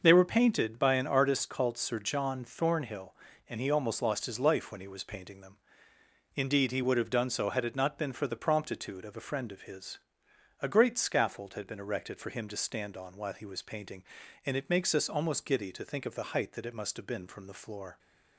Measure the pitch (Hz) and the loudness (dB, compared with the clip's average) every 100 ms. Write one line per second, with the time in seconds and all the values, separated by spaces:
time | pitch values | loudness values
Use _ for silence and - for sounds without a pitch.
0 | 170 180 180 226 247 - 113 110 135 131 | 10 10 8 6 4 4 0 4 4 4
1 | 131 135 139 135 - - 127 120 - 113 | 4 4 4 2 -2 -2 -2 -2 -4 -4
2 | - 143 135 131 123 - 165 165 117 101 | -2 -2 -2 -4 -8 -2 0 2 -2 -8
3 | 95 _ - - _ 113 135 151 123 107 | -10 _ -20 -20 _ -4 2 2 2 0
4 | 117 104 - 110 143 143 - 98 98 95 | 0 0 -4 2 2 2 -2 -12 -10 -12
5 | - 98 95 98 95 101 _ _ - _ | -10 -10 -10 -14 -18 -20 _ _ -20 _
6 | _ _ _ - 135 143 127 131 127 120 | _ _ _ -4 2 2 2 2 2 2
7 | 110 123 123 - 104 123 120 131 139 - | 2 2 0 -2 0 0 -2 0 -2 0
8 | 143 123 135 117 - 156 - 107 - 95 | -6 -2 -4 0 2 2 0 -6 -6 -10
9 | 104 113 - 139 120 98 - 95 - - | -10 -12 -6 -6 -6 -10 -12 -12 -12 -16
10 | _ _ _ _ _ _ 135 196 247 - | _ _ _ _ _ _ 2 4 4 2
11 | - 147 110 - 101 - 98 104 101 101 | 0 2 2 0 -10 -10 -8 -8 -2 -4
12 | - 101 110 123 107 101 - 113 104 95 | -4 -8 -6 -6 -6 -6 -4 -4 -6 -8
13 | 92 95 101 95 104 95 - 107 101 95 | -12 -6 -6 -6 -10 -10 -10 -10 -10 -14
14 | - - - - - 131 - 180 175 151 | -14 -20 -20 -8 -4 -4 0 0 2 0
15 | - 165 165 143 - 131 98 - 95 143 | 0 0 0 -2 0 0 0 -8 -8 -6
16 | 123 - 107 147 101 - 117 113 101 - | -6 -6 -2 -2 -2 -6 -8 -6 -6 -8
17 | 101 113 90 - 98 98 - 104 95 - | -6 -8 -8 -14 -14 -14 -12 -10 -10 -14
18 | _ _ _ | _ _ _